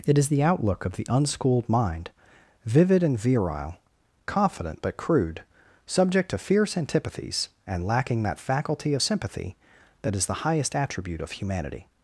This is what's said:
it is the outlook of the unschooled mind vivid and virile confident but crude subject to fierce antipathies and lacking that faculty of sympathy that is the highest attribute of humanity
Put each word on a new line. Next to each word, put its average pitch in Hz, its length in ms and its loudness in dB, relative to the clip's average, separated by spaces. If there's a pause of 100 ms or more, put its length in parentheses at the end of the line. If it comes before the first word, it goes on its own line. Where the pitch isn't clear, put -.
it 143 140 4
is 143 120 4
the 143 120 2
outlook 139 440 2
of 95 80 -2
the - 160 -6
unschooled 127 600 2
mind 90 400 0 (560)
vivid 175 380 6
and 139 160 2
virile 90 580 0 (480)
confident - 560 -2
but 95 160 -4
crude 87 460 0 (420)
subject 180 440 0
to - 100 -4
fierce 202 360 0
antipathies - 760 -4 (180)
and 87 180 -2
lacking 117 380 0
that 98 160 -2
faculty 147 560 -2
of 131 80 0
sympathy - 560 -4 (440)
that 101 140 -2
is 95 100 0
the 95 160 -4
highest 156 320 0
attribute 95 460 -4
of 80 120 -8
humanity 92 580 -6 (140)